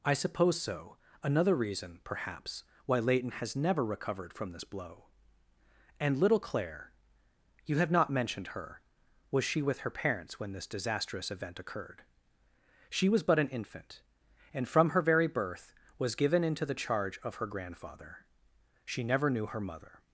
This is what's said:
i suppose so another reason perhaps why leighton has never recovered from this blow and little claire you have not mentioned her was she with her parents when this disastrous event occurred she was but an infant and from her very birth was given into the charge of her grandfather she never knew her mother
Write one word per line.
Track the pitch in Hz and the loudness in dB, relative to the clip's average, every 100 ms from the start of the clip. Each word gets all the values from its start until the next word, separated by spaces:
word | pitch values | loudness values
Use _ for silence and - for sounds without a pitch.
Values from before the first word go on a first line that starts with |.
i | 143 | 2
suppose | 143 - - 175 160 | 0 -2 2 2 2
so | - 85 87 - _ - | -4 -8 -12 -20 _ -6
another | 143 147 180 | 0 2 4
reason | 156 107 98 90 85 | 2 0 -2 -8 -14
perhaps | - 101 101 87 - - _ _ | -10 -6 -6 -8 -10 -12 _ _
why | - 123 | 0 2
leighton | 117 127 123 | 4 2 2
has | - 117 | -6 -4
never | 131 160 165 | 0 2 2
recovered | 113 101 - 95 87 | 0 -2 -4 -6 -8
from | - 101 | -6 -8
this | 85 | -6
blow | - 98 87 85 - _ _ _ _ _ _ _ _ _ | -10 -10 -10 -14 -20 _ _ _ _ _ _ _ _ _
and | 147 135 | 0 4
little | 196 220 | 4 4
claire | - 117 87 76 - _ _ _ _ _ _ _ | 2 -4 -4 -8 -16 _ _ _ _ _ _ _
you | - 147 | -2 0
have | 175 | 4
not | 175 156 | 4 4
mentioned | 135 113 - 90 | 2 0 -4 -8
her | - 82 - _ _ _ _ _ | -10 -10 -16 _ _ _ _ _
was | 139 | 0
she | - 160 | 2 0
with | 139 127 | 0 -2
her | 117 | -6
parents | - 147 104 78 - | -2 0 0 -6 -10
when | 104 | -8
this | 95 - | -8 -8
disastrous | 101 113 107 - 95 - | -6 -2 -2 -4 -6 -8
event | 95 90 87 | -8 -10 -10
occurred | - 107 - - - _ _ _ _ _ _ _ _ | -10 -10 -10 -16 -20 _ _ _ _ _ _ _ _
she | - 190 | 2 4
was | 214 | 4
but | 175 156 | 6 4
an | 143 | 4
infant | 123 104 - - - _ _ _ _ - | -2 -8 -12 -16 -20 _ _ _ _ -10
and | 143 123 | -6 2
from | 160 165 | 4 6
her | 180 | 4
very | 156 160 165 | 4 4 4
birth | 131 95 87 - _ - - | 0 -4 -6 -16 _ -20 -4
was | 127 - | -4 2
given | 143 175 165 | 4 4 2
into | 151 | 0
the | 139 | -2
charge | 127 - 110 98 - | -4 0 0 0 -4
of | 120 - | -8 -6
her | 107 | -6
grandfather | 101 90 87 87 71 - - _ _ _ _ _ _ - | -4 -8 -10 -14 -14 -16 -18 _ _ _ _ _ _ -8
she | - | -4
never | 117 131 147 | 2 4 4
knew | 120 107 | 2 -2
her | 113 | -4
mother | 98 80 - - _ | -6 -8 -16 -20 _